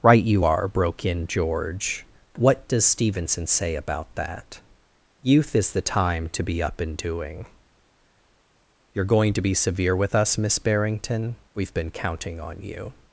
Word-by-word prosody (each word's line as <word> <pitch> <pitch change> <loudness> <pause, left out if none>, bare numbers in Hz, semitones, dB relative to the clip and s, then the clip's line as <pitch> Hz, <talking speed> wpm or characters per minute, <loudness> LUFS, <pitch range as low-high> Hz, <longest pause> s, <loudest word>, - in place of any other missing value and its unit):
"Right 115 -1 +9
you 105 -6 +3
are," 80 +4 +3
broke 95 -3 -2
in 85 -2 -2
George. 80 +3 -2 0.3
"What 135 +2 +4
does 115 -4 +4
Stevenson 90 -8 +2
say 80 0 +2
about - - -7
that? - - -8 0.6
'Youth 145 +3 +4
is 105 -3 +2
the 95 - 0
time 90 -4 -1
to - - -3
be 85 0 -3
up - - -5
and 80 -3 -5
doing.' 85 +1 -7 1.5
You're 95 - -2
going 110 0 +4
to - - -1
be 95 0 0
severe 90 0 +1
with 100 +3 0
us, 105 -1 +4
Miss 105 -1 +2
Barrington? 110 +2 -1 0.2
We've 95 -2 -5
been 80 0 -4
counting 85 -1 -6
on 80 +4 -12
you." 100 +2 -11
95 Hz, 160 wpm, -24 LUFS, 85-110 Hz, 1.5 s, Right